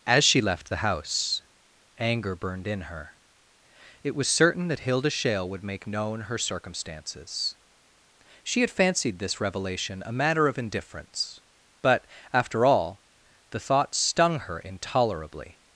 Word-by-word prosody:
As - - +7
she - - +9
left - - -2
the - - -3
house, - - 0 0.5
anger 115 -4 -1
burned 95 +1 -8
in 105 -2 -4
her. 85 - -13 0.9
It 140 +1 -3
was 135 -3 0
certain 170 +2 +5
that 150 -5 -2
Hilda 130 +3 0
Shale 95 -9 0
would 95 +2 -9
make 100 -1 -8
known 105 +1 -4
her 110 - -6
circumstances. 75 -2 -4 0.9
She 245 - +1
had 240 - +3
fancied 180 - +2
this 95 - -3
revelation 95 -1 -4
a 115 - -9
matter 150 +5 +3
of 135 - -2
indifference; 115 -6 -6 0.4
but, - - +4 0.3
after - - +3
all, - - +3 0.5
the - - -5
thought 135 +1 +2
stung 170 -3 +4
her 90 -9 -8
intolerably. 95 - -3
110 Hz, 140 wpm, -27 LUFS, 95-145 Hz, 0.9 s, she